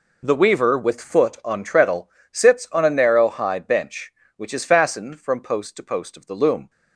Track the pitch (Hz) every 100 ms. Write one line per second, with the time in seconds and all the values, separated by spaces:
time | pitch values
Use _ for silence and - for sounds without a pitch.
0 | _ _ 127 139 208 170 120 135 113 117
1 | - 170 117 - 117 104 98 - 107 87
2 | - _ _ - 226 240 - 165 156 143
3 | 120 117 113 - 101 92 - 117 76 -
4 | - _ _ _ 107 135 - 170 156 -
5 | 117 151 - 123 - 110 101 - - 101
6 | 85 - - 98 151 101 67 _ _